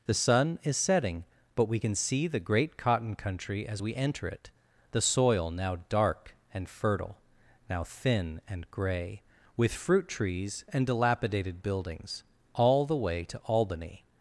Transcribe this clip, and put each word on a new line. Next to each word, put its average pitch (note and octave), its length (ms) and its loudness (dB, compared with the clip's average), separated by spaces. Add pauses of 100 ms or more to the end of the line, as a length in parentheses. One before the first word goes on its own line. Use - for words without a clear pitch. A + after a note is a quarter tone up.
The A2 80 2
sun C#3 480 4
is D3 140 0
setting, G2+ 480 0 (300)
but A2+ 140 4
we A2+ 100 0
can G#2+ 160 0
see C3+ 340 0
the D3 120 -2
great G#2+ 380 2
cotton A2+ 380 0
country G2+ 520 -6
as G#2 160 -6
we G#2+ 140 -4
enter C3+ 320 -2
it, - 240 -10 (400)
the A#2 100 0
soil G#2+ 500 2
now F2+ 280 -2 (100)
dark G#2 480 0 (160)
and F#2 160 -6
fertile, F2+ 480 -2 (520)
now F2 140 -2
thin F2 640 -2
and F2+ 240 -8
gray, F#2+ 520 -4 (340)
with A#2 160 4
fruit F3+ 340 2
trees G2 640 -4
and C3 140 2
dilapidated G#2+ 800 0
buildings, F#2+ 600 -6 (300)
all C3+ 300 6
the D3+ 120 0
way E2+ 280 0
to - 200 -12
Albany. F2+ 600 -2 (160)